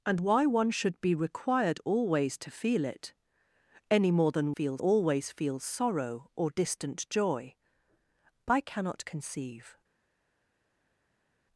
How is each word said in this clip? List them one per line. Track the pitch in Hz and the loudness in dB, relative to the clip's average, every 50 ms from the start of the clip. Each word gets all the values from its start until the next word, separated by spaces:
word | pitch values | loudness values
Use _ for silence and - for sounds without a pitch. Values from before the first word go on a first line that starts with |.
| _ | _
And | 208 196 170 | 0 0 0
why | 180 196 214 247 294 | 2 2 4 4 4
one | 294 233 226 226 233 | 4 2 2 2 0
should | 220 - - 196 175 _ | 0 0 -2 -2 -2 _
be | - 180 175 | 0 2 2
required | 151 165 151 - - - 254 254 262 233 175 156 - - | 2 0 -4 -4 -6 -2 0 2 2 2 0 -2 -2 -2
always | 147 190 233 247 196 160 147 143 135 - - | 0 0 0 2 2 2 2 2 0 -4 -8
to | - 147 | -14 -16
feel | - - - 226 247 196 143 | -12 -4 -2 0 2 2 0
it, | 127 - - - - _ _ _ _ _ _ _ _ _ _ _ _ _ - _ _ | -2 -4 -10 -16 -18 _ _ _ _ _ _ _ _ _ _ _ _ _ -20 _ _
any | 214 208 196 180 175 | 4 4 6 6 6
more | 170 160 156 | 6 4 4
than | 151 160 147 147 | 4 2 0 0
feels | 143 - 151 139 135 131 | 0 -2 -2 -2 -2 0
always | - 180 208 220 180 160 143 139 139 - | 2 2 2 4 4 2 0 0 -2 -6
feels | - - 156 143 135 131 - | -8 -4 -4 -2 -2 -4 -6
sorrow | - - - 247 240 196 151 131 120 120 117 - - _ | -10 -4 -2 -2 0 0 -2 -4 -4 -8 -10 -12 -14 _
or | - 170 151 | -4 -4 -2
distant | - - 175 - - _ - 143 - - - _ | 0 -2 -2 -2 -4 _ -6 -8 -8 -8 -10 _
joy, | - 214 208 190 147 117 127 127 _ _ _ _ _ _ _ _ _ _ _ _ _ _ _ _ _ _ _ | -2 0 0 0 0 -2 -6 -12 _ _ _ _ _ _ _ _ _ _ _ _ _ _ _ _ _ _ _
I | - 240 277 | 0 0 0
cannot | - - - 208 190 180 - - - | 0 -4 -8 -6 -4 -4 -6 -8 -10
conceive. | - - 151 - - - 147 135 123 120 113 117 - - _ _ _ _ _ _ _ _ _ _ _ _ _ _ _ _ _ _ _ _ _ _ _ _ _ _ _ _ _ _ _ _ _ _ _ _ | -10 -10 -8 -8 -8 -8 -8 -8 -10 -12 -14 -18 -20 -20 _ _ _ _ _ _ _ _ _ _ _ _ _ _ _ _ _ _ _ _ _ _ _ _ _ _ _ _ _ _ _ _ _ _ _ _